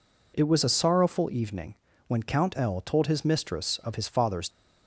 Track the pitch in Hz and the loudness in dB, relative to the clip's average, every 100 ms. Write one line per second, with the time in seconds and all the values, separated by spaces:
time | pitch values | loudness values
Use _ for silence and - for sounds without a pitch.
0 | _ _ _ - 151 160 131 - 165 180 | _ _ _ 0 2 4 2 2 4 4
1 | 180 - 165 120 107 95 80 - _ _ | 4 2 -2 -2 -4 -6 -8 -14 _ _
2 | _ 117 - 139 185 139 120 92 - 151 | _ -2 0 0 0 0 -2 -2 0 0
3 | 156 151 151 156 - 82 - - 117 107 | 2 0 0 -2 -2 -6 -6 -6 -6 -8
4 | - - 113 92 85 _ _ _ | -2 0 0 -2 -8 _ _ _